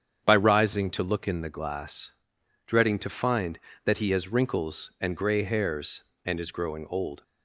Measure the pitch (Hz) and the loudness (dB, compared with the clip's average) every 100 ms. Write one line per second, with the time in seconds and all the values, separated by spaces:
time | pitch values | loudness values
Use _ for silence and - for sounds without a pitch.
0 | _ _ - 107 104 104 107 101 98 - | _ _ 4 6 6 4 4 0 -2 -4
1 | 92 104 - 87 80 80 76 73 76 - | -2 -2 -2 -4 -6 -6 -6 -6 -6 -8
2 | - _ _ _ _ _ - 117 113 104 | -8 _ _ _ _ _ 0 4 4 2
3 | - - 127 120 90 85 - - - 107 | -4 -2 0 0 -2 -6 -16 -6 -2 0
4 | 104 95 87 117 127 95 78 - - _ | 2 0 2 0 0 0 -2 -6 -8 _
5 | 90 87 101 104 92 110 95 76 71 - | -4 -2 0 0 0 0 0 -2 -4 -6
6 | _ _ - 87 82 - 85 78 76 92 | _ _ -6 -4 -4 -4 -6 -6 -6 -4
7 | 87 71 _ _ | -4 -8 _ _